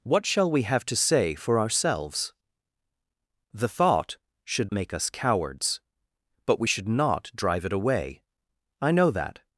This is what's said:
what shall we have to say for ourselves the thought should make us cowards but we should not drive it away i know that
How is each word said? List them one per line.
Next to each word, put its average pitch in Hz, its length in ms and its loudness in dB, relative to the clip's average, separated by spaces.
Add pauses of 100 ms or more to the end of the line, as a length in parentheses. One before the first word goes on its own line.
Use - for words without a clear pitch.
what 180 220 0
shall 185 240 2
we 147 140 2
have 120 220 0
to - 100 -4
say 104 400 2
for 117 240 0
ourselves 107 720 -2 (1200)
the 113 160 -2
thought 143 480 0 (260)
should 101 280 -4
make 101 220 -4
us 80 160 -4
cowards 85 720 -2 (640)
but - 140 4
we 113 80 0
should 107 240 -2
not 120 460 0
drive 90 300 -2
it 92 80 -2
away 98 500 -2 (580)
i 143 100 2
know 175 200 4
that 87 300 -4 (160)